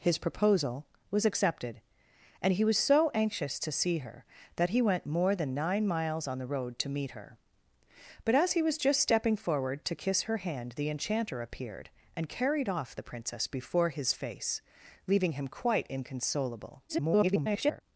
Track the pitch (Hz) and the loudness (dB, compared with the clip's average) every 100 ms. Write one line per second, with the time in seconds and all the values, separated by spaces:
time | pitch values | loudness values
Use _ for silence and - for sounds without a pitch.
0 | 175 160 170 - 208 190 139 127 - _ | 2 0 -4 2 4 4 2 -6 -12 _
1 | _ 202 214 - 185 - 120 107 _ _ | _ 0 2 2 0 0 -8 -10 _ _
2 | _ _ - _ 190 180 214 214 - 285 | _ _ -20 _ 0 4 4 4 6 6
3 | 320 220 220 - 143 - - - 180 165 | 6 2 -2 -2 -6 -4 -4 -2 -2 -2
4 | 123 - - - - - 170 226 233 180 | -4 -14 -20 -20 -12 -2 2 4 2 2
5 | 143 160 185 196 139 131 160 202 208 165 | 0 0 2 2 0 0 0 0 0 0
6 | 160 160 147 127 127 139 123 120 139 143 | 0 -2 -4 -6 -4 -4 -4 -4 -4 -2
7 | 139 - 107 113 _ _ _ _ _ - | -4 -8 -16 -20 _ _ _ _ _ -20
8 | - - - 254 370 339 320 294 262 277 | -20 -4 2 4 4 2 0 2 2 2
9 | - 226 226 220 - 143 131 143 - 165 | 4 4 4 0 0 0 0 -4 -6 -2
10 | 196 190 - 220 185 135 120 120 147 147 | 0 0 -2 -4 -2 -4 -6 -4 -4 -2
11 | - 220 220 123 117 - 120 82 - _ | -2 -2 -2 -6 -8 -8 -8 -8 -14 _
12 | - - 160 - 254 302 214 175 127 - | -12 -8 -6 -2 0 0 0 -2 -4 -10
13 | - 120 - 113 - 131 - 175 170 143 | -10 -10 -8 -6 -4 -4 0 2 2 0
14 | 127 - 123 92 - - _ - - - | -4 -2 -6 -6 -6 -6 _ -20 -20 -16
15 | - 196 175 139 135 - 240 208 - 135 | 0 2 2 -2 -6 -2 0 0 0 -6
16 | 127 131 - 147 131 113 101 - _ - | -6 -6 -2 -2 -2 -4 -12 -16 _ -2
17 | 151 202 185 175 143 202 277 - _ | 2 4 4 2 0 0 -2 -2 _